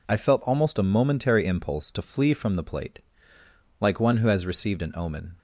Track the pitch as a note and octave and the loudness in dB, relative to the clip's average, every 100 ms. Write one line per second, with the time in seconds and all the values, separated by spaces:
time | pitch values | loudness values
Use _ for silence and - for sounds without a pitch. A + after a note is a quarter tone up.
0 | - A2 - C3 - C#3 D#3 - F#2+ G#2+ | -2 0 2 2 2 2 2 2 2 2
1 | C3+ C#3+ C3 A2+ F#2+ F2+ - D2 - - | 2 0 2 2 2 -2 -2 -6 -6 -8
2 | - - C#3+ C#3+ A2 F2+ D#2+ D2 - - | -8 0 0 2 -2 -4 -4 -8 -8 -14
3 | _ _ _ - - _ _ _ G#2 F#2+ | _ _ _ -20 -20 _ _ _ 0 2
4 | A2+ A#2+ A2+ G2 F2+ F2 G#2+ F#2 E2 E2 | 2 4 2 2 0 -2 -2 -2 -4 -4
5 | E2+ D#2 E2+ E2+ | -6 -6 -10 -14